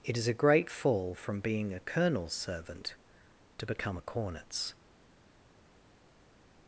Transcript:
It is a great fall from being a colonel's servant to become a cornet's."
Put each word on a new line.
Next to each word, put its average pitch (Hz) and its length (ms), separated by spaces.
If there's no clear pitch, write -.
It 117 140
is 117 100
a 120 60
great 147 360
fall 92 440
from 101 280
being 107 320
a 90 60
colonel's 147 540
servant - 640
to - 60
become 104 320
a 85 60
cornet's." - 720